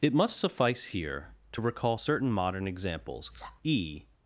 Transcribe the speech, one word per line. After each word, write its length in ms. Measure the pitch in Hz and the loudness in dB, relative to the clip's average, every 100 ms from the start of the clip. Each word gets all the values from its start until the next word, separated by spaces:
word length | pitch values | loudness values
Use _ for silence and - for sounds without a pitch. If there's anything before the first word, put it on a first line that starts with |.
It 140 | 147 | 6
must 240 | 139 226 - | 4 4 2
suffice 460 | 185 - 123 123 | -2 4 2 2
here 500 | - 98 76 69 - - - | -4 -4 -4 -6 -8 -18 -10
to 100 | - | -2
recall 380 | 117 - 120 | -2 0 0
certain 360 | 113 - 151 131 | 0 0 2 2
modern 360 | 101 92 95 98 | 2 2 0 -4
examples, 640 | 90 95 82 - 64 - - - - | -2 -4 -4 -6 -10 -12 -14 -18 -6
e. 460 | 156 139 82 76 - _ | 0 0 0 -8 -16 _